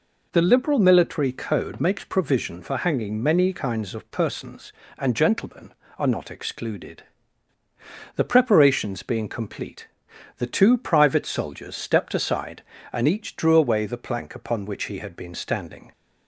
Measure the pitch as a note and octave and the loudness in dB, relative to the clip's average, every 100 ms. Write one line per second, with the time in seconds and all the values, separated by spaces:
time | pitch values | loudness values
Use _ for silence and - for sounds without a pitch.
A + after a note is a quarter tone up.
0 | _ _ _ F3 F3 B3+ D4+ C#4+ F#3 F3+ | _ _ _ 2 4 4 4 4 6 6
1 | E3+ - C3+ C3 - D3 E2 A2 D#3 G3+ | 4 0 -2 -2 -2 -2 -2 -2 -2 -2
2 | - F#3+ C#3+ C3 - F2 - C3+ F3 C#3 | -2 -4 0 -2 -2 -12 -6 -4 -2 -2
3 | G#2 G#2+ C3 F3 F#3 F3+ C3+ A2+ G2 A2 | -2 -2 2 2 2 0 -2 -2 -4 -8
4 | - - D#3+ - B2+ - - _ - - | -8 -2 -2 -2 -12 -16 -20 _ -20 -4
5 | C3+ A2 D#3 A3 C3+ - - _ _ - | -2 2 2 2 -6 -12 -20 _ _ -4
6 | C#3+ G2+ - - - - A#2 G2+ D#2 - | -2 -2 -4 -12 -12 -8 -8 -8 -12 -16
7 | - _ _ _ _ _ _ _ - - | -20 _ _ _ _ _ _ _ -20 -20
8 | - - - B3 B3 F#3 C#3+ B2+ G#2+ F#2+ | -10 -4 4 4 6 6 6 2 -6 -8
9 | - A2+ G#2+ - A2 - B2+ - - _ | -4 -4 -4 -6 -8 -8 -10 -10 -20 _
10 | _ - - _ B2 - G#3 B3 - D#3 | _ -20 -20 _ -6 2 4 4 2 4
11 | D3 - - - E2 C#2+ E2 - - D#3+ | 4 2 -2 -4 -4 -8 -12 -12 0 0
12 | - E3+ - F2+ D2 E2 _ - - A#2+ | 0 -6 -2 -2 -4 -14 _ -20 -8 0
13 | B2+ G#3+ - - D#3+ D#3+ C3+ A2 G#2+ B2 | 0 0 -6 -2 4 4 4 0 0 -6
14 | - A#2 - - - A2+ G2 G2 - G2 | -6 -6 -6 -14 -4 -4 -4 -6 -6 -6
15 | G2 E2+ F2+ F2 - A2 F2 - - _ | -8 -10 -12 -10 -4 -4 -4 -14 -20 _
16 | _ _ | _ _